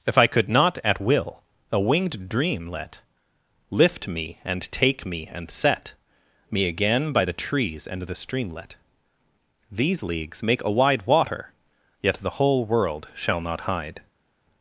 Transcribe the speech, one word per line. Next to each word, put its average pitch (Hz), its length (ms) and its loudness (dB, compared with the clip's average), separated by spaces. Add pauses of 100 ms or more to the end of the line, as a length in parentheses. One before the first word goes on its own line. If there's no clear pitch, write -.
If - 100 4
I 120 80 10
could 110 240 2
not 147 340 4
at 104 160 2
will 104 440 0 (280)
a 107 80 2
winged 123 480 0
dream 110 420 -2
let 78 320 -10 (680)
Lift 151 380 2
me 82 360 -6
and 92 280 -4
take - 340 0
me 82 260 -6
and 85 200 -10
set - 420 -2 (560)
Me 98 180 2
again 107 460 0
by 110 100 2
the 90 120 -2
trees 87 520 -4
and 92 180 -8
the 90 120 -6
streamlet; 95 600 -8 (960)
These 143 300 0
leagues 82 400 -6
make 117 220 2
a 107 80 0
wide 123 340 2
water, 139 480 2 (480)
yet 98 140 2
The 95 160 -4
whole 139 340 2
world 98 480 0
shall 87 280 -2
not 82 200 -4
hide. 80 400 -4 (600)